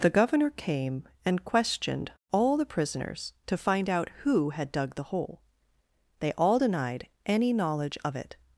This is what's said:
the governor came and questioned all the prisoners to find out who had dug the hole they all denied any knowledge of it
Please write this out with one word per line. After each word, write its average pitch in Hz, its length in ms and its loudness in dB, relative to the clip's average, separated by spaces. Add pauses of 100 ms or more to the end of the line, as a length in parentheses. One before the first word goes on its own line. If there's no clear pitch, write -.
the 175 80 4
governor 294 400 4
came 135 580 -4 (160)
and 185 220 0
questioned - 640 -2 (200)
all 247 260 4
the 302 80 0
prisoners - 680 -4 (120)
to - 100 0
find 190 320 0
out 175 220 -2 (140)
who 196 260 2
had 147 220 -6
dug 139 240 -2
the 139 80 -6
hole - 400 -6 (800)
they 151 180 0
all 196 180 6
denied 160 540 0 (180)
any 226 260 2
knowledge 151 520 0
of 139 100 -2
it - 220 -10 (220)